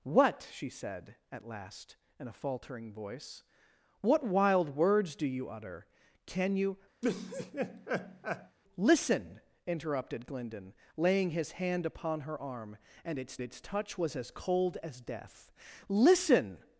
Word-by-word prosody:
"What," - - +5
she - - -7
said, - - -10 0.2
at 110 - -12
last, 105 -5 -12 0.2
in - - -9
a - - -12
faltering 125 -4 -7
voice, 105 -1 -10 0.6
"what 290 +8 +5
wild 190 - +4
words 180 0 +4
do 150 - -1
you 130 -1 -4
utter! 110 -1 -11 0.4
Can 185 +2 0
you" 195 0 0 2.0
"Listen!" 330 -2 +4 0.3
interrupted 145 -8 -3
Glyndon, 115 -6 -9 0.2
laying 180 +2 +4
his 160 -1 -3
hand 180 -1 -1
upon 160 -1 -3
her 155 +1 -7
arm, 115 -6 -9 0.3
and 165 -5 -4
its 130 -1 -8
its 125 -1 -8
touch 205 +1 -5
was 165 -3 -1
as 125 -3 -6
cold 180 -1 0
as 140 -6 -10
death, 120 - -11 0.4
"listen! 245 - +6
160 Hz, 130 wpm, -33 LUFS, 125-190 Hz, 2.0 s, listen